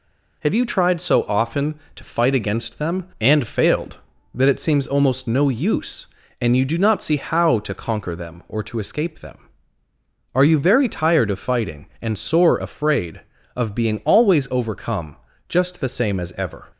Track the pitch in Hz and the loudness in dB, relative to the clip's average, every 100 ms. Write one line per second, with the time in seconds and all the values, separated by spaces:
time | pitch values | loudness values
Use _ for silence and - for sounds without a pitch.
0 | _ _ _ _ 147 208 240 - 180 175 | _ _ _ _ -2 0 0 0 0 0
1 | - 127 - 104 120 143 147 151 - - | 2 2 2 0 0 -2 -4 -6 -16 -20
2 | - - 123 135 104 110 - - 156 185 | -8 0 2 2 0 -2 -4 -6 -4 -4
3 | 175 - 113 151 127 - 165 104 - - | -8 -2 2 2 0 0 2 0 -4 -16
4 | _ _ _ 120 135 131 - 147 131 139 | _ _ _ 2 2 2 2 0 2 2
5 | 139 123 - 123 143 117 180 220 - - | 2 0 -2 0 0 0 0 0 -4 -10
6 | - _ _ _ 120 127 131 165 202 214 | -12 _ _ _ 2 2 2 2 2 2
7 | - 147 - 165 170 113 - 98 - 110 | 0 -2 0 0 2 2 -2 -8 -4 -4
8 | 95 85 82 85 - 107 - 117 101 - | -4 -8 -8 -12 -8 -6 -4 -4 -4 -4
9 | 160 - 69 - - _ _ _ _ _ | -6 -8 -16 -16 -20 _ _ _ _ _
10 | _ _ _ 127 147 156 156 247 269 - | _ _ _ 2 4 4 4 2 2 0
11 | 156 165 104 95 - 123 92 73 - - | 0 2 0 -2 -2 -2 -2 -8 -16 -8
12 | 113 107 - 165 175 127 95 - 151 135 | -4 -2 0 2 4 2 -4 -4 0 0
13 | 87 95 - _ _ - 113 107 110 107 | -2 -10 -20 _ _ -4 -4 0 0 0
14 | 147 196 226 165 131 131 113 98 - 101 | 2 4 4 2 2 -2 -2 -4 -4 -4
15 | 78 - _ _ _ 175 175 - 131 - | -6 -14 _ _ _ 0 0 -4 -4 0
16 | 110 95 87 - 92 65 - | 0 0 -4 -4 -6 -6 -18